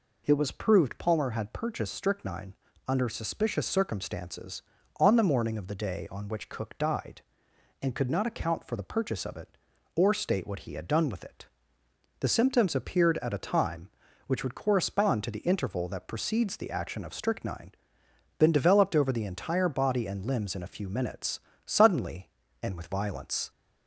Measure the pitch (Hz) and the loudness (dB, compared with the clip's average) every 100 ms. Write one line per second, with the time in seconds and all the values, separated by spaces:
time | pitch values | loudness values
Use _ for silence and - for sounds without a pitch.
0 | _ _ - 143 147 - - 208 135 - | _ _ 2 2 2 -2 4 6 6 0
1 | - 165 135 110 104 - 226 - 104 - | 0 2 2 -2 -4 -6 -6 -4 -6 -2
2 | 196 202 - 90 92 - _ _ - 135 | -2 -2 -6 -8 -10 -16 _ _ -2 0
3 | 123 - - - 214 - - 190 190 104 | 0 -4 -8 -2 0 0 0 0 0 -4
4 | - 92 87 - 95 - _ _ _ - | -4 -6 -6 -10 -12 -14 _ _ _ 4
5 | 165 240 202 131 113 110 95 98 101 90 | 6 6 4 2 2 -2 -6 -4 -4 -4
6 | 87 98 101 107 - - 113 - 156 131 | -6 -8 -6 -6 -8 -10 -10 -4 -2 -2
7 | - - _ _ _ _ _ _ 135 123 | -6 -18 _ _ _ _ _ _ -6 0
8 | 127 165 226 - 165 165 - 98 95 220 | 0 2 -2 -2 -2 -2 -4 -6 -2 -4
9 | 214 101 104 90 80 _ _ _ _ - | -2 -4 -6 -8 -14 _ _ _ _ 2
10 | 190 202 - 98 - 98 - 76 87 151 | 4 2 0 -2 -2 -8 -6 -8 0 2
11 | 151 95 - _ - _ _ _ _ _ | 2 -2 -10 _ -20 _ _ _ _ _
12 | _ _ - - 254 254 202 127 - 180 | _ _ 0 2 4 4 2 0 -2 2
13 | 170 156 123 104 - 175 98 82 90 _ | 4 2 -2 -4 0 0 0 -4 -14 _
14 | _ _ - 131 - - - 196 - - | _ _ -2 -2 -2 -4 0 2 2 0
15 | 208 113 110 104 - 185 123 92 87 92 | 2 2 -2 -4 0 0 0 -2 -2 -4
16 | - 113 - 226 208 - 101 87 87 - | -6 -8 -2 -2 -2 -4 -6 -4 -4 -6
17 | 82 - - 214 107 - - _ _ _ | -8 -4 -4 -2 -6 -8 -12 _ _ _
18 | _ _ _ _ 160 151 147 202 196 156 | _ _ _ _ 6 6 6 6 6 4
19 | 135 117 104 90 - 175 180 139 135 127 | 2 0 -2 -6 -2 0 0 2 0 0
20 | 95 98 101 131 101 95 87 - 98 110 | -2 -4 -2 -2 -2 -4 -8 -6 -4 -2
21 | 123 - - - _ _ - - 214 165 | -4 -4 -8 -8 _ _ -8 6 6 6
22 | 87 80 - _ _ _ 113 87 80 95 | -2 -8 -14 _ _ _ -6 -6 -4 -2
23 | 104 71 67 - - _ _ _ | -2 -6 -6 -8 -8 _ _ _